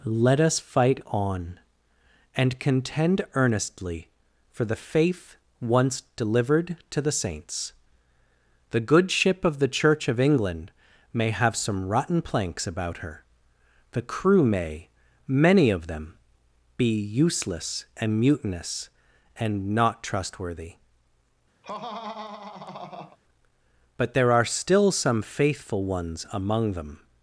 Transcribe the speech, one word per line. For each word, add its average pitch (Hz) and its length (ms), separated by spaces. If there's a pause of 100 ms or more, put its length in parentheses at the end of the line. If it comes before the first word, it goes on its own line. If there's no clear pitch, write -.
Let 120 340
us 160 200
fight 131 460
on, 92 540 (760)
and 131 240
contend 156 640 (120)
earnestly 98 720 (440)
for - 140
the 107 100
faith - 600 (240)
once 127 420 (140)
delivered 127 600 (120)
to - 120
the 143 100
saints. - 640 (1000)
The 117 80
good 151 320
ship 190 340
of 151 140
the 139 80
Church 151 420
of 117 100
England 101 520 (420)
may 113 160
have 113 260
some 95 320
rotten 143 360
planks 95 420
about 87 320
her. - 280 (680)
The 123 100
crew 190 420
may, 85 460 (380)
many 151 420
of 87 160
them, 80 300 (640)
be 113 220
useless 104 880 (100)
and 110 240
mutinous, 113 680 (500)
and 104 360
not 113 260
trustworthy. 87 760 (3250)
But 117 180
there 123 180
are 120 120
still 196 460
some 117 320
faithful 143 640
ones 87 480
among 107 400
them. 76 260 (240)